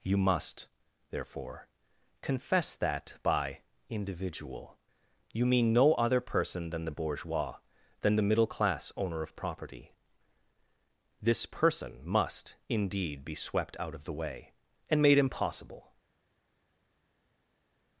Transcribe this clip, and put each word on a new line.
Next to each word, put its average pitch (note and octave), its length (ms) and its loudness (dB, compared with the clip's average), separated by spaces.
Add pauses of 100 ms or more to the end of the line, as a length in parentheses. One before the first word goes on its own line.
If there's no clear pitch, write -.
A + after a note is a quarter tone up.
You F#2+ 140 2
must, F#2+ 500 0 (440)
therefore, C2+ 560 -8 (540)
confess - 520 0
that - 480 -4
by C#2+ 380 0 (280)
"individual" F2 920 -6 (520)
you A#2 140 0
mean A#2+ 280 4
no C3 200 8
other A#2+ 260 2
person E2+ 520 -2
than E2 140 -4
the D#2+ 60 -4
bourgeois, D2+ 680 -4 (440)
than G#2+ 140 2
the G#2 80 2
middle G#2+ 240 4
class F#2+ 500 -2
owner E2 280 -4
of - 120 -10
property. D2 580 -8 (1300)
This A2+ 280 2
person - 560 -2
must, F#2 500 -2 (160)
indeed, F#2+ 540 -2
be D#2 100 -6
swept - 460 -2
out D#2+ 160 -6
of D2 80 -12
the E2 100 -6
way, D2 400 -6 (340)
and D3+ 140 4
made C#3+ 160 8
impossible. - 760 -2 (2000)